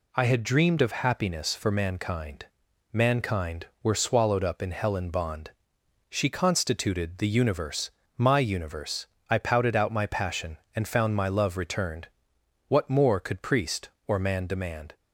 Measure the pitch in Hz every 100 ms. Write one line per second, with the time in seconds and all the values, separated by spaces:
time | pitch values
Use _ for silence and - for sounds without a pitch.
0 | _ - 120 127 107 135 170 165 123 -
1 | 127 120 101 82 - - 110 101 98 90
2 | - 87 78 73 - _ _ _ _ 107
3 | 120 120 - 107 85 85 - _ 110 104
4 | - 123 110 98 90 - 92 87 107 95
5 | 90 87 82 78 80 _ _ _ _ _
6 | _ - 143 - 185 175 - 123 107 90
7 | 85 92 107 110 123 87 76 - - _
8 | _ - 123 139 120 92 78 76 71 -
9 | - _ _ 113 - 120 120 110 104 110
10 | 104 - 95 - 80 78 _ - 107 120
11 | 110 104 95 98 101 90 87 - 90 80
12 | - _ _ _ _ _ _ 143 - 135
13 | 139 95 - 98 - 131 80 - - _
14 | - 101 95 95 90 95 90 78 78 -
15 | _